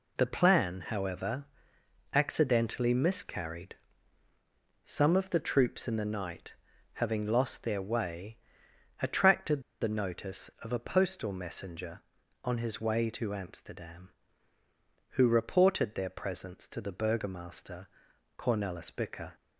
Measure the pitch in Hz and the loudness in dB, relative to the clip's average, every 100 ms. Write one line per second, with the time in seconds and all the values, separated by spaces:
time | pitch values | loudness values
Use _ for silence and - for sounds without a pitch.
0 | _ - 127 - 180 180 92 92 - 107 | _ 0 0 4 6 6 2 -4 -4 -2
1 | 98 87 98 131 - _ _ _ _ _ | -2 -2 -2 -4 -8 _ _ _ _ _
2 | _ 143 147 - 139 117 117 - 120 123 | _ 0 2 2 4 4 4 2 2 4
3 | 156 185 - 104 82 85 90 - _ _ | 2 0 -4 -6 -6 -8 -12 -18 _ _
4 | _ _ _ _ _ _ _ _ - - | _ _ _ _ _ _ _ _ -8 2
5 | 147 180 185 165 - 143 127 - - 110 | 4 4 2 -2 2 4 4 0 -4 -2
6 | 107 107 92 85 - - _ _ _ - | -2 -2 -4 -8 -14 -20 _ _ _ -4
7 | 113 107 104 117 131 - 117 101 98 117 | 0 0 2 2 2 -2 -2 -2 -2 -2
8 | 92 85 101 - _ _ _ _ _ - | -2 -6 -10 -14 _ _ _ _ _ -6
9 | 131 - 190 190 - 143 - _ 110 107 | -4 4 4 4 0 -2 -2 _ -2 0
10 | 98 87 98 95 - _ 110 117 - 185 | -2 -4 -6 -6 -8 _ -6 -4 2 2
11 | 190 - 107 92 90 - 92 85 85 85 | 2 0 -4 -4 -6 -8 -8 -8 -10 -10
12 | _ _ _ _ - 120 117 107 110 113 | _ _ _ _ -2 -2 -2 -2 0 2
13 | 113 - 107 101 90 - - 90 85 85 | 0 -2 -4 -4 -6 -10 -14 -12 -12 -14
14 | 92 _ _ _ _ _ _ _ _ _ | -18 _ _ _ _ _ _ _ _ _
15 | _ - 123 117 - - 190 - 113 - | _ 2 4 4 4 4 4 4 -2 -2
16 | 92 - 101 90 92 90 - 120 101 90 | -6 -4 -6 -4 -8 -12 -10 -6 -8 -2
17 | 110 113 101 92 87 - - 90 92 _ | 0 0 -2 -6 -10 -12 -12 -12 -14 _
18 | _ _ _ - - 110 98 87 - - | _ _ _ -4 0 2 0 -4 -6 -4
19 | 110 - 82 - _ | -4 -4 -12 -12 _